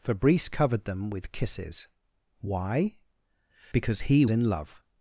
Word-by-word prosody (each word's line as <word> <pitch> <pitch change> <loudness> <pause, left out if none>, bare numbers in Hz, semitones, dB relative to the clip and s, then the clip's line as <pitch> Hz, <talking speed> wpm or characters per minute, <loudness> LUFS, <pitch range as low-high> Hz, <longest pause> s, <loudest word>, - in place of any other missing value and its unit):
Fabrice 135 - +3
covered 120 -8 0
them 100 +1 -6
with 95 -3 -9
kisses. - - -3 0.5
Why? 105 - -2 0.7
Because 110 +2 -1
he 140 +1 +7
in 115 +1 +2
love. 75 -8 -6
110 Hz, 120 wpm, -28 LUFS, 100-140 Hz, 0.7 s, he